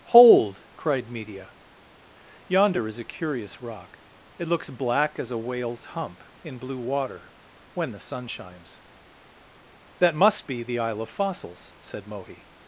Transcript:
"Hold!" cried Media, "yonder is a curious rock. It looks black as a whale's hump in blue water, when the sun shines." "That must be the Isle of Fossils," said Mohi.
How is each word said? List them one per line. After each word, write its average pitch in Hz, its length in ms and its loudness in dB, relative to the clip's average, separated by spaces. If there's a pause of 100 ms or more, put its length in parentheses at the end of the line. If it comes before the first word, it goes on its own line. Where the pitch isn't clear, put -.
"Hold!" 175 600 8 (120)
cried 131 320 -2
Media, 104 460 -10 (920)
"yonder 180 400 2
is 110 120 -8
a - 140 -12
curious 135 480 -6
rock. 110 380 -12 (380)
It 170 100 -6
looks 165 220 -2
black 135 500 0
as 123 100 -6
a 123 80 -4
whale's 120 500 -6
hump 113 360 -8 (180)
in 135 160 -10
blue 127 220 -8
water, 123 540 -6 (400)
when 160 180 -4
the 101 80 -12
sun 123 300 -8
shines." 90 500 -14 (1200)
"That 170 160 4
must 190 320 4
be 120 160 -4
the 120 160 -4
Isle 113 220 -2
of 113 80 -6
Fossils," 185 720 -6
said 104 260 -12
Mohi. 95 420 -12 (180)